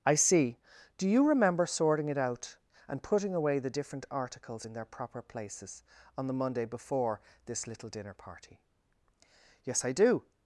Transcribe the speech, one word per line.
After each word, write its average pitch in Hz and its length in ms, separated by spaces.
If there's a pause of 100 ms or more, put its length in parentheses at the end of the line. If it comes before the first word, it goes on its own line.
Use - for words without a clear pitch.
"I 147 100
see. 147 420 (400)
Do 185 100
you 247 200
remember 190 380
sorting 156 440
it 143 80
out 127 400 (300)
and - 160
putting 202 320
away 147 240
the 131 100
different 139 400
articles 123 560
in 113 100
their 113 120
proper - 360
places - 640 (340)
on 135 100
the 131 60
Monday 127 320
before 117 560 (260)
this 117 200
little 113 220
dinner 101 240
party?" - 480 (1040)
"Yes, - 200
I 127 100
do." 196 340 (180)